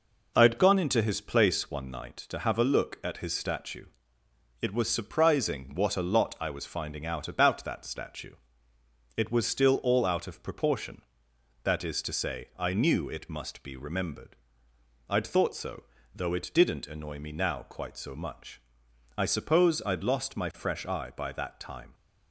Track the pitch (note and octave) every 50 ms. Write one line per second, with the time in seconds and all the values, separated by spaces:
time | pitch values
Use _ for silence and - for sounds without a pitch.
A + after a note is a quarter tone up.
0 | _ _ _ _ _ _ _ B2 A#2+ A#2+ A2+ - F#3 F#3+ G3 G3 F3+ C3+ - A#2+
1 | G#2 A2 F#2+ - - - - A#2+ A2 F#2+ - - - - D2+ C#2 C2 C2 B1+ A#1+
2 | A#1 A#1+ - - - _ - D#2 - A#2 G#2 A2 A#2+ C3+ C#3+ A2+ F2+ - - -
3 | - F2+ - - - E2+ - - - - D#2+ C#2 - - - - - - _ _
4 | _ _ _ _ _ _ _ _ _ _ _ _ - G#2+ F#2+ A#2 A2+ - - -
5 | G2+ - - - D#3+ E3 D#3 C#3+ A2+ - D#2 C2+ C2+ C2+ C#2+ E2+ G2+ G2 - F#2+
6 | F2+ F2+ G2+ A2+ G#2 - - - E2 D#2+ C#2+ C#2+ - - - E2+ D#2 D2+ D2 D2
7 | D#2 E2 E2 D2+ - - - - C#3 C#3 - - - D#2 A#1 - - - - -
8 | - - - - - G1+ G1+ _ _ _ _ _ _ _ _ _ _ _ _ _
9 | _ _ _ - A2 G#2 A2+ A#2+ G#2+ - - - C3+ C3+ C3+ C3+ - B2+ B2 B2+
10 | A2 F#2 F2 E2+ - F#2 E2 - - - - - - D3+ C#3 A2 - - - -
11 | _ _ _ _ _ _ _ _ _ _ _ _ _ G2 F2+ E2 F2+ E2 D2+ -
12 | - - D#2+ - - D2 C2 B1+ B1 _ _ - F2+ F2+ F#2 G2+ C3 E3+ C#3+ F#2
13 | D2 - D2 D#2 - - D#2 D2+ D2+ - - - _ C#2 C2 C2 C2+ D2 E2 F#2
14 | F#2 E2 C2+ A#1+ A#1+ - - _ _ _ _ _ _ _ _ _ _ _ _ _
15 | _ - F#2+ A2 G#2+ - - F#3 F#3 - - - - C2+ A1 - - _ _ _
16 | _ _ - - F2+ E2+ F2 F2+ - - _ E3 F3+ C3 E2+ C#2+ - - D2+ D#2
17 | D2+ D2+ D2 C#2+ D2 D#2 D#2 E2+ F#2+ F2 D2+ B1+ A#1 - - - C#2 C2 - -
18 | - C#2+ C2+ D2 E2+ D2+ - - - - - - _ _ _ _ _ _ _ _
19 | _ _ _ - G2 F#2+ - G#2+ - - D#3 F3 F3+ F3 D#3 - - G#2+ F#2+ E2+
20 | F#2 A2+ C3+ B2+ - - - - F2+ E2+ - - - F#2+ E2+ - - F#2 F#2 E2
21 | C2 B1+ C2 - C#2+ C#2 C#2 D2 C#2+ - - _ - - C#2 B1 A#1 - - _
22 | _ _ _ _ _ _